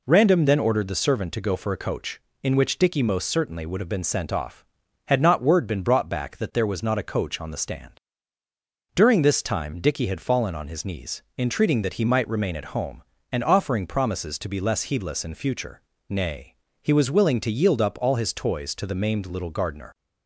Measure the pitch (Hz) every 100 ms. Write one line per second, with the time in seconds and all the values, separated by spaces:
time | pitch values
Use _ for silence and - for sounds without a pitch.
0 | - 175 220 180 143 143 110 107 95 95
1 | - 127 90 107 101 92 101 95 - 82
2 | - - _ _ 127 135 135 - 180 156
3 | 117 95 - 165 156 82 82 95 87 92
4 | 90 98 82 95 60 - _ _ _ _
5 | - 135 160 165 123 175 104 101 92 127
6 | 82 80 71 - 110 117 107 92 113 107
7 | - 127 92 - 80 78 - 71 64 _
8 | _ _ _ _ _ _ _ _ _ -
9 | 233 214 143 - - 92 76 85 135 -
10 | 107 92 - 123 107 80 76 80 101 78
11 | - - _ - 123 - 214 123 95 -
12 | 117 127 - 107 98 80 - 123 82 60
13 | _ _ _ 123 127 190 - 117 90 139
14 | 127 90 80 - 101 98 101 107 - 135
15 | 90 71 80 80 139 123 - - _ _
16 | _ 98 87 69 - _ _ _ - 147
17 | 127 170 185 120 117 110 185 123 104 -
18 | 123 120 107 - - 82 71 - 98 92
19 | 107 107 92 90 87 80 87 76 60 _
20 | _ _